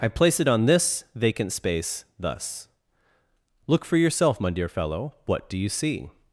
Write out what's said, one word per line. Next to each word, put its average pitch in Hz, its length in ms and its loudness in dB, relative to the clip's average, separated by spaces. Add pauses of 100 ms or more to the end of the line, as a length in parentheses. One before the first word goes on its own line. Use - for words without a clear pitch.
I 117 40 -2
place 170 320 2
it 151 80 2
on 113 180 4
this 170 380 2 (100)
vacant 113 400 -2
space - 520 -4 (140)
thus. - 480 -8 (1000)
Look 160 180 2
for 170 120 0
yourself, 165 420 2
my 92 100 0
dear 87 200 -2
fellow. 87 440 -4 (120)
What - 240 -2
do 95 80 -6
you 98 120 -2
see?" 131 400 -6 (240)